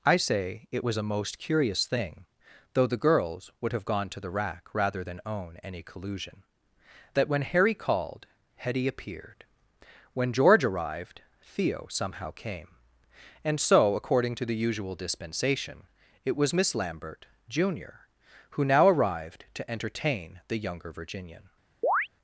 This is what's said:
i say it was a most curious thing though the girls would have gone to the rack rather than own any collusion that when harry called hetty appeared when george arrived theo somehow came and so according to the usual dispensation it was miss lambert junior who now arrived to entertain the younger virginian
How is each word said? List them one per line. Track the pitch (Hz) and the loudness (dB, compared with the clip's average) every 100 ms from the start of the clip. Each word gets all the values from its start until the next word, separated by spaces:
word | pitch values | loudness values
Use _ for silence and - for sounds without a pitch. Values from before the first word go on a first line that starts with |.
i | 143 175 | 4 2
say | - 104 92 110 - | 2 0 -2 -8 -6
it | 123 | -2
was | 120 107 | -2 -2
a | 104 | -2
most | 104 101 - | -2 -4 -10
curious | - 160 127 92 | -2 2 2 0
thing | - 123 90 80 - _ _ - _ | -2 -2 -4 -10 -20 _ _ -20 _
though | - 127 | 2 2
the | - | 2
girls | 151 160 85 85 - _ | 4 4 2 -6 -12 _
would | - | -4
have | 117 | -2
gone | 95 101 98 | -2 -2 -2
to | - | -6
the | 98 | -4
rack | 98 101 85 - | -4 -4 -6 -6
rather | 107 98 98 | 0 0 0
than | 90 90 | -8 -8
own | 107 107 87 85 | -8 -8 -8 -12
any | 95 90 | -12 -12
collusion | - 98 95 98 - 98 _ _ _ _ _ - - | -12 -10 -8 -8 -10 -14 _ _ _ _ _ -20 -2
that | 139 135 | 0 2
when | 143 | 0
harry | 160 180 208 | 2 4 4
called | 220 - 101 80 - - _ _ _ | 2 0 0 0 -10 -20 _ _ _
hetty | 123 131 127 | -4 0 -2
appeared | - - 80 - - - _ _ _ - - _ | -4 -12 -12 -14 -20 -20 _ _ _ -20 -20 _
when | 127 127 | -2 0
george | 120 147 208 | 6 8 8
arrived | 127 92 78 80 90 - _ _ | 4 0 -4 -8 -10 -16 _ _
theo | - - 170 80 - | -10 -2 -2 -2 -8
somehow | - 98 87 82 | -6 -6 -6 -10
came | - 113 90 76 _ _ _ _ - - - | -10 -10 -10 -14 _ _ _ _ -20 -20 -6
and | 151 151 | -4 -2
so | - 185 107 | 6 6 6
according | 101 - 127 120 | 2 2 2 2
to | - 117 | -4 -2
the | 113 | 0
usual | 113 107 95 92 | 0 0 -6 -6
dispensation | 90 - 85 - 131 135 - 73 - _ _ _ | -6 -8 -8 -4 -2 -2 -4 -14 -20 _ _ _
it | 131 | -4
was | 127 143 | 0 2
miss | 170 190 | 2 0
lambert | 113 90 80 80 - - _ - | -2 -4 -6 -12 -14 -20 _ -8
junior | 127 190 135 - - _ _ _ - _ | -2 -2 -2 -10 -20 _ _ _ -20 _
who | - | -2
now | 139 139 185 | 4 8 8
arrived | 160 107 85 80 - - | 6 2 0 -8 -14 -14
to | - - | -10 -6
entertain | 117 110 - 156 113 82 90 _ | -6 -6 -2 -2 -2 -8 -18 _
the | 113 | -4
younger | 104 87 85 | -4 -6 -10
virginian | 80 82 98 90 80 98 _ _ _ - 1047 - _ | -10 -10 -10 -12 -16 -20 _ _ _ 0 0 -2 _